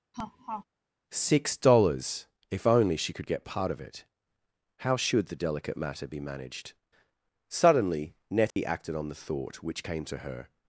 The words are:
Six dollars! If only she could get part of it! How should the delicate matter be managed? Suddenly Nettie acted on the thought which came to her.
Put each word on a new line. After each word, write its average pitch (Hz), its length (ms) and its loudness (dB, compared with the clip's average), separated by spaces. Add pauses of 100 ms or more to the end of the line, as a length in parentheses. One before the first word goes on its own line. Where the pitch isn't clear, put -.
(1080)
Six - 460 0
dollars! 101 720 4 (240)
If 95 160 -4
only 110 320 6
she - 160 -6
could - 120 -8
get - 200 -4
part 95 260 -4
of 67 80 -6
it! - 240 -16 (760)
How 131 180 0
should 107 300 2
the 80 100 -10
delicate 78 400 -4
matter 73 280 -6
be 73 140 -10
managed? 69 540 -10 (760)
Suddenly 95 640 4 (160)
Nettie 104 360 0
acted 82 280 -6
on 76 140 -4
the 71 80 -8
thought - 480 -8
which 80 220 -6
came 78 220 -4
to 69 140 -8
her. 64 300 -10 (200)